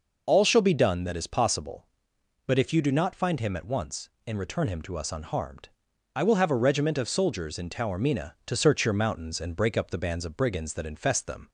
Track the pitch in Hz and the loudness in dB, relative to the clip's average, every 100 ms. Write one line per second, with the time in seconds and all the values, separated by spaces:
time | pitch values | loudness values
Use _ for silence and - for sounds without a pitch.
0 | _ _ - 170 208 233 196 143 113 87 | _ _ 2 4 6 6 4 4 4 2
1 | 90 85 - - 113 - 73 - _ _ | -2 -6 -4 0 2 0 -6 -14 _ _
2 | _ _ _ _ - 131 123 160 147 135 | _ _ _ _ 0 0 2 2 2 0
3 | 180 - 180 165 107 90 87 127 73 - | 0 -2 -2 0 -2 -4 -4 -6 -4 -10
4 | - _ - 107 90 - 139 85 78 82 | -12 _ -8 -6 -4 -2 -2 -2 -6 -6
5 | 73 78 80 139 69 67 - _ _ _ | -6 -8 -4 -4 -6 -12 -20 _ _ _
6 | _ 131 180 196 185 127 127 143 151 143 | _ 0 2 4 2 4 4 2 0 0
7 | 117 - 190 104 78 78 87 - 113 90 | -2 0 0 0 -6 -6 -8 -4 -4 0
8 | 135 117 73 - - 123 156 127 117 101 | 0 0 -4 -14 -6 4 4 4 2 2
9 | 110 90 80 80 85 85 113 110 - 87 | 0 -2 -6 -6 -6 0 2 2 -2 -4
10 | 90 85 85 78 127 90 78 - 78 76 | -2 -2 -6 -2 -2 0 -6 -6 -8 -4
11 | 135 131 - - - | -2 -2 -4 -12 -12